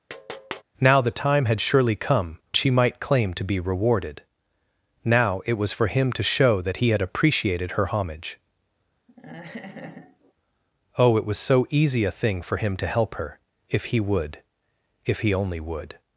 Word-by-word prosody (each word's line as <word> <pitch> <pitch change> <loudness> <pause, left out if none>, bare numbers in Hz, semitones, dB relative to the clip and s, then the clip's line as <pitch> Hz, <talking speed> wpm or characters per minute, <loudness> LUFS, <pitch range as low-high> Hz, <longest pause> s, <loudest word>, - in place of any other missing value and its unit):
Now 135 +1 +7
the 120 -3 -1
time 145 -1 +1
had 110 -3 0
surely 125 -6 +3
come 95 - -2 0.2
she 140 - +4
might 125 -1 +2
claim 120 -9 0
to 95 - -5
be 95 -1 -2
rewarded. 95 -2 -2 0.8
Now 115 -5 +2
it 120 - 0
was 105 -2 0
for 115 - 0
Him 130 +2 0
to 115 - -4
show 115 -2 +3
that 95 0 -5
He 120 -1 +2
had 105 -2 +1
appreciated 95 - 0
her 105 - -1
homage. 85 -6 -6 2.6
Oh, 120 -3 +5
it - - -2
was 105 -1 -1
so 130 -2 +3
easy 145 -6 +2
a 95 - -1
thing 100 -7 -3
for - - -5
Him 105 -4 -3
to - - -4
help 115 -3 -1
her, - - -9 0.3
if - - -2
He 120 - -1
would... 100 -7 -3 0.7
if - - -2
He 105 -3 0
only 95 -3 -3
would! 80 +1 -10
110 Hz, 165 wpm, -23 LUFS, 95-125 Hz, 2.6 s, Now